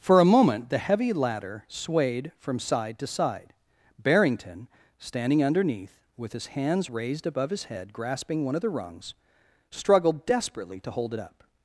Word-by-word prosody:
For 185 -1 +8
a 175 - +9
moment 205 - +6
the - - +1
heavy 225 +4 +1
ladder 110 -6 -3
swayed 150 -3 -2
from 135 -3 -4
side 110 -1 -3
to - - -7
side: - - -3 0.5
Barrington, - - +2 0.3
standing 135 +4 0
underneath, 140 - -1 0.2
with 115 -3 -10
his 120 - -8
hands 155 +5 -2
raised 125 +7 -6
above 135 -5 -2
his 205 - -4
head 95 +3 -12
grasping 135 +7 -4
one 130 - -3
of 165 - -1
the 230 - 0
rungs, 85 - -9 0.6
struggled 165 -7 +3
desperately 95 - -2
to - - -9
hold 120 -1 -5
it - - -6
up. 105 - -14
135 Hz, 165 wpm, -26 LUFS, 115-170 Hz, 0.6 s, a